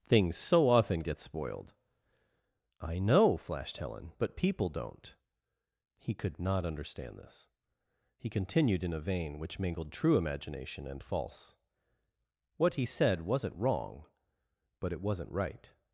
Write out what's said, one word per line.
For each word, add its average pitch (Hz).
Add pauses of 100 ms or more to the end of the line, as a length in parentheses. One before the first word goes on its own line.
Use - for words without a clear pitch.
"Things 95
so 165
often 113
get 78
spoiled." 55 (1040)
"I 82
know," 117
flashed 76
Helen, 57
"but -
people 170
don't." - (800)
He -
could 85
not 92
understand 73
this. - (680)
He 117
continued 101
in 87
a 78
vein 78
which 80
mingled 82
true 156
imagination 73
and 67
false. - (1000)
What -
he 127
said 107
wasn't 104
wrong, 76 (760)
but 87
it 80
wasn't 95
right - (240)